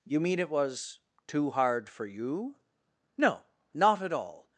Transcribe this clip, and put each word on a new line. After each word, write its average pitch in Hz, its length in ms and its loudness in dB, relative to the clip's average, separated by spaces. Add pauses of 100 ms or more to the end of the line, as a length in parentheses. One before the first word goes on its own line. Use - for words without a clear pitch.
You 139 160 0
mean 175 200 0
it 175 100 -2
was 139 500 -2 (280)
too 147 240 0
hard 123 380 2
for - 180 -10
you?" 135 480 -6 (640)
"No, 262 260 2 (320)
not 196 260 4
at 185 120 -4
all. 87 340 -6 (100)